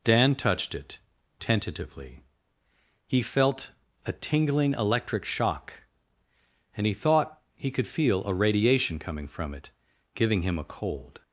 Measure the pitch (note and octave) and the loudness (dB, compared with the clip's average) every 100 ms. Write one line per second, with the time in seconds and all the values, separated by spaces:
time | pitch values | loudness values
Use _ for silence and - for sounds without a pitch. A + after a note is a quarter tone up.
0 | - A2+ C3 C3+ G#2+ F#2 - D2+ C#2+ - | 6 6 6 4 0 0 -4 -8 -10 -20
1 | _ _ _ _ - A2 F2+ D#2+ D2+ - | _ _ _ _ 0 0 0 -8 -10 -12
2 | C2+ C2 _ _ _ _ _ _ _ _ | -16 -16 _ _ _ _ _ _ _ _
3 | _ B2+ A2 C#3 C3+ C#3 - _ _ _ | _ -2 0 2 2 0 -12 _ _ _
4 | - - - D3+ D3+ C#3+ C#3+ C#3 G#2 A#2 | -10 -8 -2 0 2 2 0 0 0 0
5 | - G#2 - - A2+ D2+ - - _ _ | -2 -6 -4 -2 -2 -2 -10 -20 _ _
6 | _ _ _ _ _ _ _ - G#2 G2 | _ _ _ _ _ _ _ -4 -2 0
7 | D#3 D#3 C#3+ - _ _ C3+ C3+ A#2+ - | 2 2 0 -10 _ _ -4 -2 -4 0
8 | D3 F#2+ G2+ F#2 G#2+ G#2 A2+ C3+ - E2 | 2 2 0 2 2 4 4 2 0 -6
9 | - D2+ D2 - D#2 C#2+ - _ _ _ | -6 -8 -8 -6 -8 -8 -14 _ _ _
10 | _ - A2+ G2+ F2+ E2+ D2+ - G2+ C#2+ | _ -2 0 2 0 -2 -6 -6 -6 -6
11 | C2 - _ | -10 -20 _